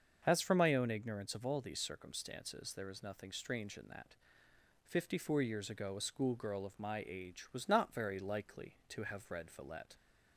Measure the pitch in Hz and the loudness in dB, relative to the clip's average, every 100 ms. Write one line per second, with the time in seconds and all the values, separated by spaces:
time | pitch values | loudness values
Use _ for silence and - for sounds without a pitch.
0 | _ _ - 170 - 180 170 135 123 107 | _ _ 4 4 6 6 8 8 4 0
1 | 117 104 98 107 123 143 110 - - 73 | -2 -4 -4 -4 0 -2 -2 -4 -4 -6
2 | - - - - - - - - 98 95 | -8 -8 -6 -8 -8 -8 -8 -6 -6 -6
3 | 101 95 98 - - 123 104 - 52 - | -8 -8 -8 -8 -2 -2 -2 -8 -10 -12
4 | - - _ - - - _ _ _ 175 | -14 -20 _ -20 -20 -20 _ _ _ -2
5 | - 185 - 147 123 110 98 107 101 98 | 0 -4 2 4 4 0 -4 -4 -4 -2
6 | - - 131 120 110 101 98 - 104 107 | -4 2 2 2 -2 -2 -4 -6 -4 -2
7 | - 92 92 87 - 123 - 220 - - | -4 -8 -8 -12 -8 -6 6 6 6 0
8 | 107 95 95 104 - - - - _ - | 0 0 0 -2 -2 -12 -12 -14 _ -6
9 | 98 101 - 87 80 - 69 78 - - | -4 -6 -6 -6 -6 -12 -8 -10 -10 -18
10 | _ _ _ | _ _ _